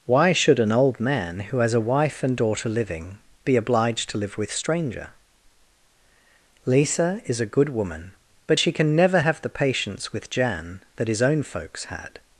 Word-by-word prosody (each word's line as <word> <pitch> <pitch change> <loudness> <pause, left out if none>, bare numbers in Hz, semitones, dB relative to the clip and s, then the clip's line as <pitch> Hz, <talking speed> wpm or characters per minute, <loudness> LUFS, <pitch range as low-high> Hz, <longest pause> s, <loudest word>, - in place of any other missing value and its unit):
"Why 150 +9 +5
should 140 -4 +5
an 110 -2 +2
old 130 +1 +3
man 110 -8 -2
who 105 +5 -4
has 115 0 +2
a 120 - +4
wife 130 +6 0
and 130 -2 +1
daughter 115 -1 -1
living 100 -4 -5 0.3
be 135 - +3
obliged 115 0 +1
to - - -5
live 105 -1 -6
with 105 -1 -5
stranger? 160 - -3 1.6
Lisa 150 - +2
is 125 -2 -3
a 120 - -1
good 140 +7 +2
woman, 95 - -6 0.3
but 155 - +4
she 175 - +4
can 155 -1 +1
never 185 +1 +5
have 160 -1 +1
the - - -5
patience 125 -8 -2
with - - -9
Jan 95 -8 -3 0.2
that 120 - -3
his 110 +2 -1
own 145 +3 +3
folks - - -10
had." - - -12
120 Hz, 180 wpm, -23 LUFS, 110-145 Hz, 1.6 s, Why